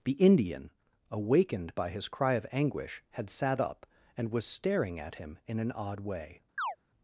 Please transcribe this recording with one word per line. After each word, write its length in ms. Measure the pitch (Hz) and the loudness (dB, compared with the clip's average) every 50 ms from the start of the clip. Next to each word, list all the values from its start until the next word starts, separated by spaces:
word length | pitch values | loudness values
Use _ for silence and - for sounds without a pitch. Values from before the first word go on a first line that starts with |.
| _ | _
The 100 | 127 139 | -2 4
Indian, 580 | 143 185 190 202 151 101 87 78 65 69 73 _ _ _ _ _ _ _ _ | 6 8 8 10 8 6 0 -2 -6 -10 -14 _ _ _ _ _ _ _ _
awakened 640 | 113 107 104 107 131 170 190 - - 95 85 82 - | -6 -6 0 4 4 4 4 2 -2 -6 -6 -6 -4
by 140 | - 90 87 | -4 -4 -4
his 180 | - 104 92 | -4 -6 -8
cry 260 | - - - 139 131 127 | -8 -4 -2 0 0 0
of 140 | 113 - - | 0 -2 -4
anguish, 520 | 127 135 147 139 - 76 67 - - - _ _ | -2 0 0 0 -2 -4 -8 -8 -12 -16 _ _
had 180 | - - 110 98 | -10 -8 -2 0
sat 300 | - - 143 135 135 131 | 0 2 2 0 0 0
up 260 | 113 - - _ - _ _ _ _ _ _ | -2 -4 -4 _ -18 _ _ _ _ _ _
and 140 | - 117 110 | -6 -4 -2
was 140 | 107 120 110 | 0 2 4
staring 540 | - - - - 185 202 185 127 92 87 82 | 2 2 2 0 -2 0 0 -2 -2 -4 -8
at 160 | 73 78 - | -8 -10 -10
him 220 | - 82 76 82 - _ | -12 -12 -14 -14 -14 _
in 140 | - 113 110 | -6 -4 -4
an 120 | 113 120 | -4 -4
odd 280 | - 113 104 101 101 101 | -4 -6 -6 -6 -8 -6
way. 420 | 101 101 95 85 78 76 - - _ _ _ - 1077 960 698 _ _ _ _ _ | -6 -6 -6 -6 -8 -12 -16 -20 _ _ _ -6 -6 -6 -6 _ _ _ _ _